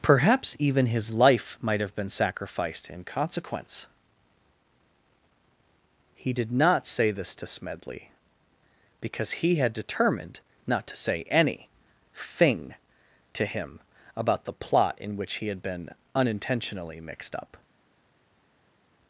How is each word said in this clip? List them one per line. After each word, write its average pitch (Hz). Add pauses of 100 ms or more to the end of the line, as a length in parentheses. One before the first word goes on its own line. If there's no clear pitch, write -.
Perhaps 156
even 135
his 113
life 120
might 107
have 101
been 101
sacrificed 92
in 87
consequence! - (2250)
He -
did 117
not 147
say 110
this 95
to -
Smedley, - (920)
because -
he 175
had 127
determined 117 (260)
not 120
to -
say 85
any 147 (500)
thing 101 (580)
to -
him 82 (360)
about 113
the -
plot 110
in 101
which 98
he 107
had 95
been 90 (260)
unintentionally 107
mixed 80
up. - (1500)